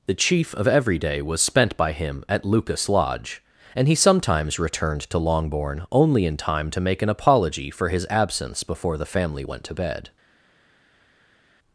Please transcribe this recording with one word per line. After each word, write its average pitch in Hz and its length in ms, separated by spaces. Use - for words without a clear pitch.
The 98 80
chief - 400
of 98 120
every 117 300
day 76 240
was 80 200
spent - 360
by 80 140
him 76 360
at 101 180
Lucas 101 440
Lodge, 67 540
and 123 120
he 160 60
sometimes 98 640
returned 78 440
to - 180
Longbourn 78 720
only 135 340
in 78 120
time 78 340
to 92 100
make 92 220
an 107 60
apology 95 600
for 87 200
his 90 200
absence 95 540
before 82 340
the 73 80
family 76 400
went 65 220
to - 100
bed. - 360